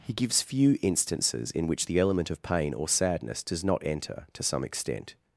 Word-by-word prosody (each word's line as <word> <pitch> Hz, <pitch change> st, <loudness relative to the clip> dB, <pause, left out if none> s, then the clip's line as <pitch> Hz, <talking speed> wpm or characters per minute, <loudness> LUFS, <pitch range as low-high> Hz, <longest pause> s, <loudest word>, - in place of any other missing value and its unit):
He 125 Hz, -, -7 dB
gives 120 Hz, 0 st, +3 dB
few 140 Hz, +1 st, +3 dB
instances 95 Hz, -4 st, +1 dB
in 80 Hz, 0 st, -2 dB
which 80 Hz, -, 0 dB
the 90 Hz, +2 st, +1 dB
element 90 Hz, -3 st, +2 dB
of 80 Hz, -, -8 dB
pain 75 Hz, -5 st, -1 dB
or 80 Hz, +2 st, -6 dB
sadness 90 Hz, -2 st, +1 dB
does 85 Hz, +1 st, -5 dB
not 95 Hz, -2 st, +1 dB
enter 75 Hz, -1 st, -6 dB
to -, -, -10 dB
some -, -, 0 dB
extent. -, -, -6 dB
90 Hz, 200 wpm, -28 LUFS, 80-100 Hz, -, gives